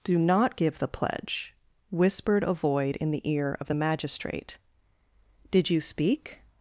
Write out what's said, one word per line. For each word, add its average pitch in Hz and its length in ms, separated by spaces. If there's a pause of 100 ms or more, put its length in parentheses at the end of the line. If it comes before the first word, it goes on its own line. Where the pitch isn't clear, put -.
"Do 175 140
not 180 380
give 160 240
the - 80
pledge," - 640 (360)
whispered 196 540
a 180 100
void 139 440
in 156 140
the 151 120
ear 143 360
of - 100
the 151 80
magistrate. - 840 (920)
"Did 185 180
you 165 120
speak?" - 600 (200)